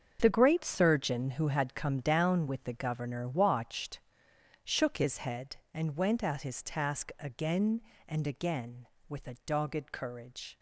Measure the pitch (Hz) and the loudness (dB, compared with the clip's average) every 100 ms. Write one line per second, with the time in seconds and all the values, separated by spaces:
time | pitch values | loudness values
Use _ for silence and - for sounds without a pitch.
0 | _ - 226 202 262 349 - - 170 151 | _ 4 4 8 6 6 -2 4 6 6
1 | - 120 131 127 151 143 131 - 143 135 | 2 -2 -2 0 0 2 0 -2 -2 0
2 | 151 160 175 180 143 135 - 117 127 120 | 2 4 4 2 0 -4 -6 -4 -4 -4
3 | 120 120 123 143 202 127 113 - - - | -4 -4 -4 2 4 2 -2 -8 -10 -14
4 | _ _ _ _ _ _ - - 302 - | _ _ _ _ _ _ -6 0 0 2
5 | 139 - 135 120 135 - _ 160 160 143 | -2 0 -6 -6 -10 -16 _ -4 -4 0
6 | 190 233 185 143 139 - - 160 143 147 | 0 2 0 -4 -6 -8 -6 -2 -2 -2
7 | - - 143 - 156 180 214 226 - - | -8 -10 -12 -4 -2 2 2 0 -6 -20
8 | - 156 147 139 175 147 117 123 120 _ | -6 -2 -2 -2 -2 -2 -6 -12 -18 _
9 | - 147 - 123 - 151 151 151 143 - | -12 -10 -10 -14 -2 0 0 -4 -6 -8
10 | 123 120 123 - - - | -8 -8 -12 -14 -14 -16